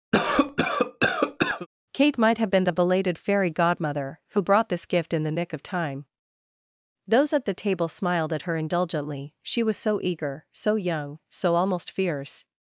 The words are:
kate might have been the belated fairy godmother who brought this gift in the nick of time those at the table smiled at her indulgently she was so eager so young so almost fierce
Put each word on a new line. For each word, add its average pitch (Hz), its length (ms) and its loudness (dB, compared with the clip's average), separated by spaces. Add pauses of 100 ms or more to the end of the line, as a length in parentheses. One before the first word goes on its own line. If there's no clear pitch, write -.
(1900)
kate 285 260 2
might 202 180 4
have 220 140 0
been 185 140 4
the 180 80 2
belated 180 440 2
fairy 196 340 0
godmother 151 760 -2
who 202 140 0
brought 202 260 4
this 175 160 -4
gift - 280 0
in 156 100 0
the 156 80 -2
nick 170 220 -4
of 151 100 -10
time 143 420 -6 (1000)
those 269 260 4
at 285 120 0
the 190 100 -2
table 175 340 0
smiled 170 440 -2
at 151 100 -4
her 170 120 -2
indulgently 151 840 -4
she - 220 -2
was 220 140 0
so 214 260 -2
eager 156 480 -4
so 214 240 0
young 156 440 -4 (100)
so 170 260 0
almost 180 360 0
fierce 156 540 -4 (220)